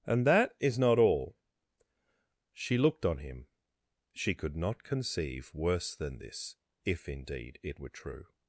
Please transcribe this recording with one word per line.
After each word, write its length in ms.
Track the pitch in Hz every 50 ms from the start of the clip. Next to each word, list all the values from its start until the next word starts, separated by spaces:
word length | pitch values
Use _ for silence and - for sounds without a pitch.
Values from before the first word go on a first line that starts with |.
| _
And 200 | - 117 123 123
that 300 | 135 165 202 247 - - _
is 200 | - 139 117 127
not 180 | 127 123 117 117
all." 380 | 117 101 82 69 64 82 - _ _ _ _ _ _ _ _ _ _ _ _ _ _ _ _ _ _ _ _ _ _ _
She 260 | _ - - - 123
looked 280 | 120 135 160 156 _ -
on 140 | 90 80 67
him. 280 | 71 67 64 64 67 _ _ _ _ _ _ _ _ _ _ _ _ _
She 220 | _ - - 107 87
could 220 | - - 76 73
not 280 | 80 85 98 113 _ -
conceive 720 | - 135 131 127 - - 90 80 69 64 65 64 - -
worse 420 | 78 80 87 90 85 - - -
than 220 | _ 80 71 65
this, 400 | 57 55 53 - - - - - _ _ _ _ _ _
if 240 | 101 90 - -
indeed 520 | - 69 69 67 - 71 64 60 62 - - -
it 160 | 80 69
were 120 | - 69 62
true. 360 | - - - - - 64 - _ _ _ _